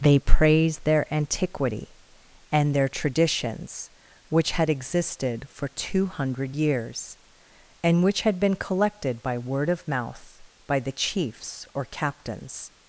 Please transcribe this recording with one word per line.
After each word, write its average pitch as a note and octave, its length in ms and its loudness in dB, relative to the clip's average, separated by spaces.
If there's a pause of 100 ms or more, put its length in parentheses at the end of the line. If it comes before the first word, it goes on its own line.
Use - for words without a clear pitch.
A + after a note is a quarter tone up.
They C#3+ 160 6
praised D#3 640 8
their D#3 300 2
antiquity D3 760 -4 (600)
and D3 220 2
their C3+ 160 0
traditions - 1000 -4 (380)
which D#3+ 220 0
had D#3+ 180 0
existed C3 840 -4
for - 140 -8
two - 400 -4
hundred C3 480 -6
years, C3+ 640 -4 (640)
and E3+ 180 4
which G3 200 0
had F#3+ 180 -2
been G3 140 0
collected F#3 680 -4
by B2 160 -6
word C3+ 320 -4
of F3 180 -4
mouth B2+ 520 -8 (280)
by C#3 120 0
the C3 120 -6
chiefs - 840 -8
or C#3 100 -6
captains. - 880 -10 (160)